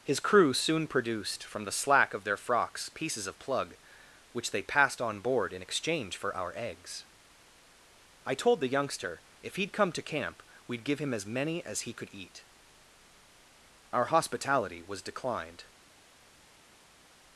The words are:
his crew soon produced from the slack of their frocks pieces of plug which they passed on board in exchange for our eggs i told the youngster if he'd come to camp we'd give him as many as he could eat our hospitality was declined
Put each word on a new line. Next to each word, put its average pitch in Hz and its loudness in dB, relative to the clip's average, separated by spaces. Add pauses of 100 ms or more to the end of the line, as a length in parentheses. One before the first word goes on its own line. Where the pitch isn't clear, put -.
his 143 0
crew 170 8
soon 160 2
produced 113 -2
from 104 -8
the 95 -4
slack 135 6
of 104 -6
their 101 2
frocks - 0
pieces 117 -6
of 92 -8
plug 101 -2 (560)
which - -4
they 101 0
passed 139 2
on 107 -2
board 104 0
in 92 -10
exchange 123 -4
for 107 -4
our 90 -4
eggs 101 -10 (1200)
i 135 0
told 240 4
the 131 0
youngster 131 -2 (220)
if - -8
he'd 190 -2
come 190 2
to - -6
camp 101 -4 (240)
we'd 120 -6
give 143 2
him 143 -2
as 101 -4
many 139 -4
as 104 -6
he 120 -8
could - -10
eat 95 -16 (1500)
our 120 4
hospitality 120 2
was 95 -8
declined 87 -6 (1700)